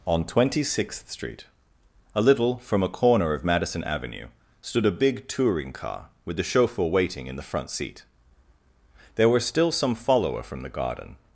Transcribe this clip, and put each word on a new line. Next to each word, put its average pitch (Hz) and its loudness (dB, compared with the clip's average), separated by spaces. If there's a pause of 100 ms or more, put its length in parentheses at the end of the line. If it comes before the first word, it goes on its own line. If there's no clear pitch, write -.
On 82 2
Twenty 135 2
Sixth - -6
Street, - -12 (680)
a 107 2
little 120 4
from 104 0
a 92 2
corner 98 2
of 67 -8
Madison 85 0
Avenue, 58 -8 (300)
stood - -2
a 104 4
big 117 0
touring 85 -2
car 52 -10 (180)
with 85 -4
the 90 -2
chauffeur 113 2
waiting 82 0
in 65 -10
the 69 -10
front 71 -6
seat. - -10 (1120)
There 113 6
were 120 4
still 160 0
some 135 0
follower 101 0
from 65 -10
the 65 -10
Garden. 62 -8 (180)